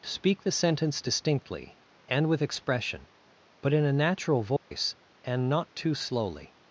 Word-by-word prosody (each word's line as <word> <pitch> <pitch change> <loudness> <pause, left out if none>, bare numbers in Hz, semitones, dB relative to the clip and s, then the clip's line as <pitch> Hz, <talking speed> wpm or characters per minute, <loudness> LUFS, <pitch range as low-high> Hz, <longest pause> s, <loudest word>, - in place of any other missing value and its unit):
Speak 195 +1 0
the 190 - +1
sentence 160 -6 +2
distinctly 135 +2 -1 0.3
and 145 +5 +3
with 160 -2 +2
expression, 130 -4 -2 0.5
but 140 +1 +2
in 150 -1 +5
a 140 - +3
natural 155 -3 +2
voice 135 +7 -2 0.3
and 125 0 -1
not 160 +4 0
too 160 -2 -1
slowly. 105 - -4
145 Hz, 145 wpm, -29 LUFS, 125-160 Hz, 0.5 s, in